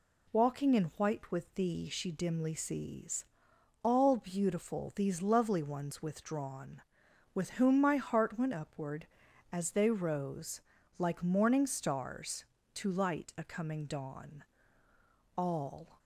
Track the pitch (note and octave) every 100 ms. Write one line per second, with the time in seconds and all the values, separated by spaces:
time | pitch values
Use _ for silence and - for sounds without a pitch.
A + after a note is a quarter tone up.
0 | _ _ _ G#3+ A#3+ - C#4 A#3+ E3 -
1 | G#3 - - F3 - - F#3 E3 D#3+ -
2 | F#3 D#3 F3 E3 D#3+ D#3 - D#3 D3 C3
3 | - - - _ _ _ _ _ A#3 B3
4 | C#4 B3 - F#3+ G3 E3 - D3+ C#3 -
5 | G3 E3+ G3 A#3 A3+ F#3 C#3+ C#3+ C#3+ -
6 | D#3 - - D#3 C#3 C3+ C3+ D3 _ _
7 | _ _ _ G3 F3+ - B3+ C4+ C#4+ C#4+
8 | - A#3 A3 A3 C4 E3 D3+ - D3 D3+
9 | - _ _ _ _ F3 E3 G3+ G#3+ G#3+
10 | E3+ D3 C#3 C#3 D#3+ - _ _ _ -
11 | F3 E3 F3 F#3 A3+ C4 C#4 - E3+ C3+
12 | B2+ - - - - _ _ - G3+ F3+
13 | F#3+ E3 - - D#3+ - D#3+ D#3 D3 D3
14 | C3+ C3+ C#3+ D3 - _ _ _ _ _
15 | _ _ _ - F3+ E3+ C#3 D3 E3 -